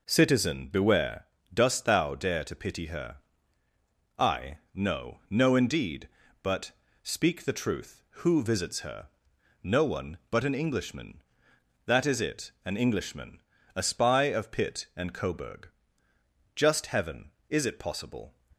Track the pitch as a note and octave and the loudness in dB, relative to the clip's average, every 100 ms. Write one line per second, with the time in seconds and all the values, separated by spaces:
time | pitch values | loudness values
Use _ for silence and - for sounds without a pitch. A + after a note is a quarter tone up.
0 | - - D#3+ B2+ F#2 C2+ C2 G2 G2+ F#2 | 0 4 6 6 2 -2 -2 4 6 6
1 | B1+ A1 _ _ _ F#2 B2+ - - G2+ | 2 -6 _ _ _ 2 2 4 4 4
2 | D2 C#2 F#2+ E2 D2 - G2 - D#2+ E2 | 4 -2 -2 -2 -4 -6 -6 -6 -6 -8
3 | A#1+ - _ _ _ _ _ _ _ _ | -8 -14 _ _ _ _ _ _ _ _
4 | _ - B2 C2 C2 D#2 _ F#2+ G2 C#2+ | _ 0 0 0 -6 -14 _ -4 -2 -2
5 | B1 - _ G2+ C3 B2+ B2 E3 G2+ C#2 | -6 -16 _ 2 4 4 4 0 -2 -6
6 | - _ _ _ F#2+ F#2+ - _ _ _ | -14 _ _ _ -4 -2 -4 _ _ _
7 | - - E3 E3+ - B2 A2+ D2 - - | -10 0 0 0 -6 -4 -4 -4 -6 -20
8 | _ - E3+ E3 G#2+ G#2+ E2 - D2+ G#1 | _ -2 2 2 2 -2 -2 -8 -10 -12
9 | - _ _ _ _ _ F2 B2 D3+ D2 | -16 _ _ _ _ _ 0 2 2 -2
10 | C#2 F2+ _ A#2 C3+ C3+ D#3+ A#2 - C2+ | -6 -14 _ -2 0 -2 -2 -2 -4 -12
11 | G#1+ - _ _ _ _ _ _ - B2 | -14 -18 _ _ _ _ _ _ 0 0
12 | C#3+ B2 E2 - - _ F#2 G2+ B2 G2+ | 2 0 -2 -4 -16 _ -6 2 2 2
13 | - C#2+ A#1+ - _ _ _ F#2 F#2 - | -2 -12 -14 -18 _ _ _ -4 -4 2
14 | A#2+ C3 C#3+ G#2+ G#2 - G#2 - - - | 4 4 2 0 -4 -2 -2 -4 -12 -8
15 | F2 - F#2+ D#2+ B1 - - _ _ _ | -8 -4 -4 -4 -10 -14 -20 _ _ _
16 | _ _ _ _ _ - D3+ D#3 - A#2 | _ _ _ _ _ 2 2 2 -2 -2
17 | E2 B1+ - _ _ D3+ A#2+ - F2 - | -2 -8 -14 _ _ 0 0 -4 -8 -8
18 | D#2+ B1 A#1 _ _ | -10 -12 -14 _ _